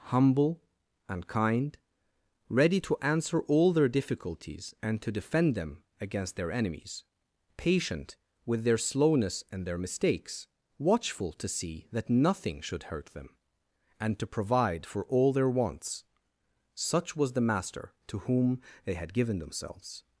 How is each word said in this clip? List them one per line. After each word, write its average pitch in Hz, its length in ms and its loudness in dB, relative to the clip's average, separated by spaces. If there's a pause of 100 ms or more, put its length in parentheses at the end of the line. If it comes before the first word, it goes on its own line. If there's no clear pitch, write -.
Humble 135 560 4 (460)
and 92 200 -6
kind, 113 500 0 (720)
ready 170 320 4
to - 200 -2
answer 156 420 0
all 160 280 4
their 156 160 6
difficulties 90 880 -4 (100)
and 110 180 -2
to 117 100 -4
defend 139 440 2
them 80 280 -6 (180)
against 98 340 -4
their 87 160 -4
enemies, 95 540 -4 (500)
patient 165 640 -2 (280)
with 113 200 -2
their 117 120 4
slowness 135 760 2
and 95 140 -6
their 87 120 -2
mistakes, - 720 -2 (300)
watchful 143 560 0
to - 140 -8
see 80 460 -6
that 113 160 -4
nothing 123 500 2
should - 240 -6
hurt 76 240 -8
them, 73 220 -14 (720)
and 110 180 -2
to 110 80 -4
provide 107 580 0
for - 200 -6
all 131 260 4
their 131 180 2
wants, 120 540 -2 (720)
such - 400 -2
was 139 180 0
the 127 80 2
Master 110 520 -2 (140)
to 104 120 -6
whom 127 400 2 (240)
they 95 120 -4
had 85 180 -8
given 113 260 0
themselves. - 640 -12 (160)